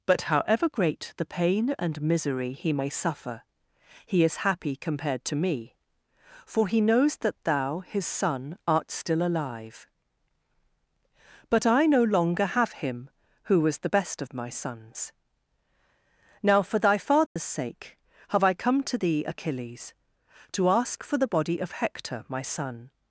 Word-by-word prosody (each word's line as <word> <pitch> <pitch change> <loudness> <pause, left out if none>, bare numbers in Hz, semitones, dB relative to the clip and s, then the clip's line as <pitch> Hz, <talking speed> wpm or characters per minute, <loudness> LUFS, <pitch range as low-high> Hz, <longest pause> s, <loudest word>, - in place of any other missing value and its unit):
But 185 - +4
however 215 - +2
great 185 - -2
the 170 - -2
pain 195 - +1
and 155 -4 -3
misery 145 -6 0
he 155 +3 -2
may 140 -1 -1
suffer 140 -7 -4 0.6
he 175 -3 +3
is 165 +4 +1
happy 165 -8 -1
compared 145 -5 -4
to 150 - -1
me, 145 -8 -2 0.7
for 220 -4 +1
he 225 +2 +3
knows 240 +8 +4
that 215 - -1
thou, 145 +1 0
his 195 0 -4
son, 150 -3 -2
art 160 -1 +2
still 165 0 -1
alive. 135 -11 -4 1.6
But 225 0 +3
I 250 +7 +6
no 275 -5 +6
longer 190 -4 +3
have 235 +3 +1
him 130 -2 -6 0.3
who 190 -3 +4
was 155 -1 +1
the - - -3
best 200 -6 0
of 140 0 -8
my 120 -1 -6
sons. 115 -2 -8 1.3
Now 200 0 +6
for 200 +3 -1
thy 205 0 +5
father's 295 +8 +2
sake - - -7 0.3
have 200 -1 +4
I 190 - +6
come 250 +8 +2
to 255 - -2
thee, 160 -7 0
Achilles, 125 -6 -7 0.6
to 185 -1 +3
ask 230 +6 +1
for 290 - -1
the 265 -1 +2
body 170 -3 0
of 180 -2 -5
Hector, 125 -3 -5
my 130 -1 -4
son. 130 -3 -6
170 Hz, 155 wpm, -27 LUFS, 140-205 Hz, 1.6 s, I